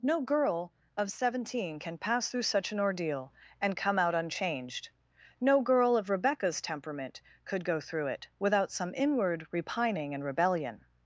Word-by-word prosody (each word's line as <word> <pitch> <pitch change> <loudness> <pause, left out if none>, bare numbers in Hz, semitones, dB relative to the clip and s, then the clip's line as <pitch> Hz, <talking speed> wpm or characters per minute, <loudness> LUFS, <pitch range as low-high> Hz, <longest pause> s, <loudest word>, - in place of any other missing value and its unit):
No 315 +4 +2
girl 255 - +1 0.2
of 205 -1 0
seventeen 240 -8 -2
can 165 +1 -8
pass 235 +5 +1
through 250 - -1
such 205 -4 +2
an 210 - -3
ordeal 165 -9 -1 0.3
and 195 -2 +1
come 200 -1 +2
out 170 -1 +4
unchanged; 160 -6 -3 0.5
no 275 +2 +6
girl 245 -1 +5
of 210 -3 0
Rebecca's 195 - +1
temperament 145 -4 -7 0.2
could 190 -2 -3
go 170 -2 0
through 155 -1 -3
it - - -5
without 200 0 +3
some 180 0 -4
inward 210 - +1
repining 170 -4 -1
and 140 - -6
rebellion. 145 - 0
185 Hz, 155 wpm, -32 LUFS, 160-235 Hz, 0.5 s, no